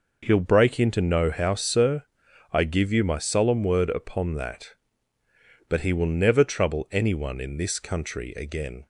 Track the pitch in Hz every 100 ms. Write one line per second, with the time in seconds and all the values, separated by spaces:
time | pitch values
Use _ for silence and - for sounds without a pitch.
0 | _ _ - 104 90 101 123 - 117 107
1 | 87 85 82 76 90 101 - 117 123 147
2 | _ _ _ - _ 80 82 87 98 110
3 | 95 76 - 104 113 120 98 90 90 -
4 | - - 87 76 62 - - _ _ _
5 | _ _ _ _ _ _ _ 82 95 87
6 | 85 82 101 123 143 - 85 76 - 98
7 | 110 82 71 65 67 73 92 - - 87
8 | 78 - 60 - 73 78 69 62